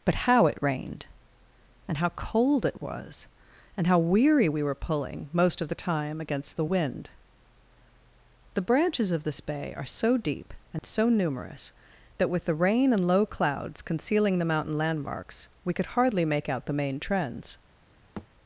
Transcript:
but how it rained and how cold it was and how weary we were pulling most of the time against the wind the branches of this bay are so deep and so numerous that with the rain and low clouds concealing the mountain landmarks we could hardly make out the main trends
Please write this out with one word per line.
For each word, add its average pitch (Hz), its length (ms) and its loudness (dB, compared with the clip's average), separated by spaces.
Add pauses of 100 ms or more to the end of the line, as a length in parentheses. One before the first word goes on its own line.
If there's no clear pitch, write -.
but 170 120 2
how 247 320 4
it - 140 0
rained - 440 -4 (800)
and 147 120 -4
how 170 100 0
cold 247 560 0
it - 160 -2
was - 460 -8 (500)
and 175 80 0
how 180 140 6
weary 214 500 4
we 151 140 -2
were 143 120 0
pulling 143 560 -4
most 175 300 2
of 160 60 -4
the 170 80 -4
time 156 440 -4
against 143 380 -6
the 160 80 0
wind 160 460 -2 (1400)
the 196 80 0
branches 247 500 2
of 151 120 -2
this 151 160 -2
bay 143 360 -8
are 135 100 -8
so 233 300 2
deep - 380 -4 (180)
and 160 140 -6
so 226 240 2
numerous 143 640 -2 (440)
that 165 140 2
with 170 160 -2
the 170 80 0
rain 226 400 4
and 185 120 2
low 190 200 4
clouds - 560 -4
concealing 196 560 0
the 175 80 0
mountain 156 320 0
landmarks 156 720 -4 (180)
we 175 80 -2
could 185 120 -2
hardly 240 380 2
make 147 240 0
out 127 160 -4
the - 80 -4
main 143 260 -2
trends - 600 -4 (880)